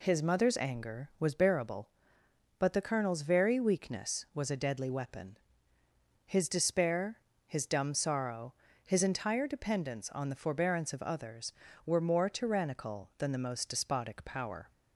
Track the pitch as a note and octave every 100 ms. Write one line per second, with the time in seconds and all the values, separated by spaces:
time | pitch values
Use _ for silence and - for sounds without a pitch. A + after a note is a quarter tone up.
0 | - E3 D#3+ F#3 A#3+ A#3+ C3+ A#2+ A2+ A2+
1 | C#3+ _ D#3+ - F#3 E3 A2+ G2+ - _
2 | _ _ _ _ _ _ F#3 G3+ - A3+
3 | G3+ E3+ D3 F3+ G3+ B3+ A3+ F#3+ - G#2+
4 | G#2 - - D3 C#3 C#3 C#3 C3+ C3 C3
5 | B2 G2+ F#2+ - _ _ _ _ _ _
6 | _ _ _ F#3+ E3 F3+ - - E3+ E3+
7 | G3+ A3+ _ _ _ D#3 - D3+ C#3+ C#3+
8 | D#3+ C#3+ C3 A#2 A#2+ _ _ _ - F#3
9 | F#3+ F3+ G#3+ A#3 C#4 D4 G#3 G#3+ C#3+ A2+
10 | - - C#3 C3 D#3+ C#3+ F3+ F3 D#3 C3+
11 | - D#3+ A#2 A2+ - _ - - - E3
12 | E3+ E3+ G3 - A#3+ G3+ D#3+ B2+ A#2 G#2
13 | F#2 _ C#3+ C3 B2+ B2 - - - C3
14 | A#2 - - C3+ A#2 E2+ - _ _